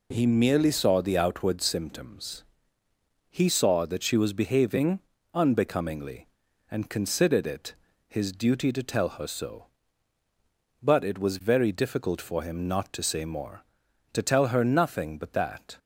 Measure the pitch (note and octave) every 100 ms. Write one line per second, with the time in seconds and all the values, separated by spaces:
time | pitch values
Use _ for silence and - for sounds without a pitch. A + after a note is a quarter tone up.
0 | _ A2+ A#2+ A#2 B2 D3 D#3 C#3+ A2 F#2
1 | F2+ F#2 F2 - F#2+ F2+ - F2+ D#2+ -
2 | B2+ G2+ - - _ _ _ _ _ _
3 | _ _ _ - F3+ - G#2+ F2 E2+ F#2
4 | - A#2 G#2+ G2 G2 C3 A#2+ B2 D3+ F#3+
5 | _ _ _ E3+ D#3 G#2+ G2 F#2 E2 D#2
6 | C#2 B1 _ _ _ _ _ G#2+ G#2 A2
7 | G2 - F3 A#2+ D#2 C#2+ - - _ _
8 | _ A2 G2+ F#2 A#2 B2+ C#3 C3 B2 A#2
9 | F2 - D2 - B1 A1 - _ _ _
10 | _ _ _ _ _ _ _ _ B2+ D3
11 | G2 F#2+ G2 F#2 F#2+ B2+ A#2 F2+ C3 C#3+
12 | F#2+ F2 - E2+ E2 E2 F2+ F#2 - -
13 | - D#2+ D#2+ D2+ C2 - _ _ _ _
14 | _ - - C3+ C3+ B2 A#2+ D3 E3+ -
15 | D#2 D#2 - G#2 D2+ - - -